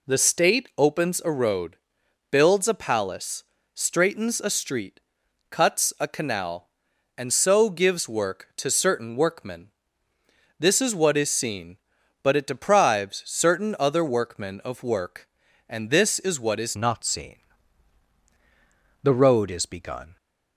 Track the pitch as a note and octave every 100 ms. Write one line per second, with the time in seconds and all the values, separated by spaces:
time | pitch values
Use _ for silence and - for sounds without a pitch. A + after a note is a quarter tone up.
0 | - C3 - - F3 B3 - - D3 D3
1 | F3 F3 E3+ C#3+ A#2 F#2+ E2+ _ _ _
2 | _ _ _ C#3 D#3 G3+ F#3+ G#3 - A#2
3 | G2 F2+ - - _ _ _ - - E3
4 | F#3 - A3+ A3+ G3+ - - B2+ F#2+ _
5 | _ _ _ _ _ - E3 - - -
6 | D3+ - D3+ G#2 F2 F2 _ _ _ _
7 | _ - B2 - F#3 G#3 A3+ E3 F#3 F3
8 | - A2 G2 - - - - - F#3+ E3+
9 | A2+ A#2 D#3+ - - E2+ G2 _ _ _
10 | _ _ _ _ _ _ E3 G3+ C4 G3
11 | D#3 D3 D3 - B2 G2 E2+ F#2 _ _
12 | _ _ C3+ C#3+ C#3 C3+ - G3+ D3+ G#2+
13 | G2+ - - - E3 F3 G#3+ G3+ C#3+ D#3+
14 | D#3+ A#2+ A#2+ - G2 G2 B2+ B2 A#2+ G#2
15 | F2+ - _ _ _ _ _ A2+ A2 D#3
16 | G#3 - F#3 D#3 A2 G#2 A#2 G#2 A#2 A2+
17 | - - C2+ - _ _ _ _ _ _
18 | _ _ _ _ _ _ _ _ _ _
19 | C#3 B2+ C3+ A#2 G2 F2 - F2 - B1
20 | D#2+ F#2 _ _ _